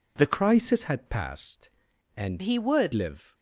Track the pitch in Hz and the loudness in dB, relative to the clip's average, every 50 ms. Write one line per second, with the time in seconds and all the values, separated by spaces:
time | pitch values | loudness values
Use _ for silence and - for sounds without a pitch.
0 | _ _ _ - 143 - - - 196 208 233 233 233 - 247 226 - - 143 120 | _ _ _ 2 2 2 4 0 4 4 4 4 4 2 0 0 0 -4 -4 -6
1 | - _ - 113 82 65 71 - - - - _ - _ _ _ _ _ _ _ | -4 _ -6 -4 -4 -6 -10 -12 -12 -14 -14 _ -20 _ _ _ _ _ _ _
2 | _ _ _ - 101 98 92 - 185 208 247 240 214 254 294 311 214 156 113 107 | _ _ _ -6 -6 -6 -4 -4 -2 -2 -2 -2 0 0 2 2 2 0 0 -2
3 | 92 80 71 73 - _ _ _ | -2 -4 -8 -12 -20 _ _ _